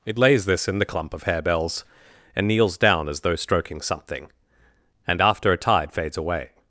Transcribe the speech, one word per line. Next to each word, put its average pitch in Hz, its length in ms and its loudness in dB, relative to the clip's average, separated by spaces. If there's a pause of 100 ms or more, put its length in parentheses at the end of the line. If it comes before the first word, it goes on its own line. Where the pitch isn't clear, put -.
It 110 120 -6
lays 127 280 4
this 92 220 0
in 98 120 -2
the 104 60 2
clump 80 280 -8
of 82 100 -12
harebells 82 600 -2 (520)
and 104 120 0
kneels 107 300 2
down 85 320 4
as 73 120 -6
though 87 140 0
stroking 82 460 -2
something, 73 460 -8 (800)
and 87 140 0
after 101 300 2
a 87 60 2
tide 87 340 0
fades 80 260 -6
away. 80 340 -4 (200)